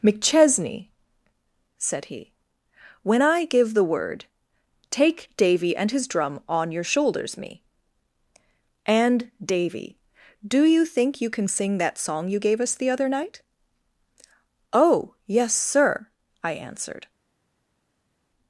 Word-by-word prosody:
"McChesney," 225 0 +4 0.9
said - - -3
he, - - -15 0.7
"when 220 +6 +3
I 325 +3 +3
give 245 -6 +2
the 205 - +5
word, 165 -3 -4 0.6
take 305 0 +1
Davy 175 -1 +2
and 200 +3 -2
his 270 -2 -2
drum 145 - -3
on 165 0 -1
your 170 +1 -5
shoulders 285 +11 -1
me. - - -15 1.2
And 235 +2 +2
Davy, 175 -3 -4 0.5
do 260 +7 +3
you 325 +1 +5
think 275 -3 -1
you 235 - -2
can 220 -3 -3
sing 195 +1 -1
that 170 -3 -2
song 155 +3 -4
you 205 +1 -2
gave 215 +2 +1
us 245 0 0
the 260 +1 -2
other 265 +1 -1
night?" 310 - -5 1.3
"Oh, 325 +2 +4
yes, 230 +2 +1
sir," 260 -2 +2 0.4
I - - -3
answered. - - -11
230 Hz, 125 wpm, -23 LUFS, 195-275 Hz, 1.3 s, the